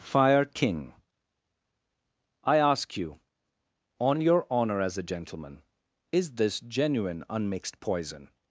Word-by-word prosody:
Fire 140 +1 +5
king 110 - -3 1.5
"I 155 - +5
ask 145 -3 +2
you, 80 -4 -7 0.8
on 135 +5 +2
your 170 +2 +4
honor 115 -5 +1
as 95 0 -2
a 95 - -4
gentleman, 80 -5 -10 0.5
is 175 -4 0
this 110 -4 0
genuine 115 - -2
unmixed 100 -4 -4
poison?" 75 -4 -5
110 Hz, 115 wpm, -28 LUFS, 85-140 Hz, 1.5 s, Fire